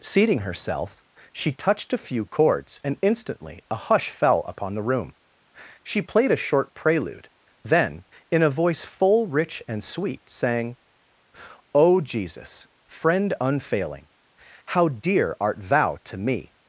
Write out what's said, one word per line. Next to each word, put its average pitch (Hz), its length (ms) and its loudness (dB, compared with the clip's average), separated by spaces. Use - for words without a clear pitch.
Seating 202 360 2
herself, 90 640 -6
she - 200 -2
touched - 420 -2
a 240 100 -4
few 113 220 -4
chords, 101 600 0
and 139 160 -4
instantly 85 680 -2
a 110 60 -4
hush - 360 0
fell 117 340 2
upon 95 280 -6
the 107 80 -4
room. 113 320 -2
She - 180 -2
played 226 300 2
a 147 60 4
short - 360 0
prelude; - 560 -2
then, 110 400 0
in 165 100 4
a 160 80 4
voice 165 360 0
full, 208 420 2
rich 156 400 -2
and 110 160 -6
sweet, - 460 -8
sang 120 480 -2
"'O 175 240 8
Jesus! 107 680 -6
Friend 185 540 0
unfailing, 101 680 -2
How 175 200 2
dear 135 540 0
art 104 220 -2
thou 98 420 2
to - 120 -10
me! 107 360 -4